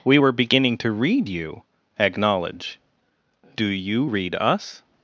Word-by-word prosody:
We 135 +2 +6
were 140 -2 +6
beginning 125 0 +3
to 115 - -1
read 195 - 0
you. 80 -3 -8 0.3
Acknowledge. 100 -4 -1 0.8
Do 110 - -1
you 100 +7 -2
read 95 - -3
us?" - - -1
115 Hz, 130 wpm, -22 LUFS, 100-130 Hz, 0.8 s, We